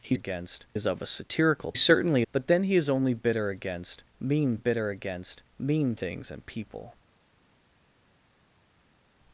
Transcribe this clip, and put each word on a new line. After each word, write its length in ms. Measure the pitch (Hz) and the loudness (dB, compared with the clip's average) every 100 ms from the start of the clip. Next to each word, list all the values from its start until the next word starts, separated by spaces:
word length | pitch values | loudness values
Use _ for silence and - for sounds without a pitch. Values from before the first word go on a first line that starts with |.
He 140 | - | -2
against 520 | 123 101 90 90 - - | -2 -2 -8 -8 -12 -8
is 140 | 107 104 | -4 -2
of 140 | 87 | -2
a 60 | - | -4
satirical 640 | - - - 160 147 - | -6 -4 2 2 2 -2
certainly, 480 | - - 165 175 139 113 | 2 6 6 6 2 2
but 160 | 135 - | -2 2
then 160 | 175 | 2
he 120 | 190 185 | 4 2
is 120 | 143 | 2
only 260 | 135 131 | 2 2
bitter 360 | 117 117 110 104 | 0 0 0 -2
against 520 | 98 98 87 90 - _ _ | -4 -6 -6 -8 -12 _ _
mean 360 | 131 147 143 113 | -2 0 0 0
bitter 360 | 120 117 107 | 0 0 -2
against 500 | 98 98 90 92 - _ - | -4 -6 -8 -8 -14 _ -8
mean 360 | 135 156 135 | -2 0 0
things 380 | 110 90 87 - | -2 -4 -6 -10
and 140 | 73 | -12
people. 500 | - - 104 53 - - _ _ _ _ _ _ _ _ _ _ _ _ _ _ _ _ _ _ _ _ _ _ _ | -12 -12 -10 -14 -16 -20 _ _ _ _ _ _ _ _ _ _ _ _ _ _ _ _ _ _ _ _ _ _ _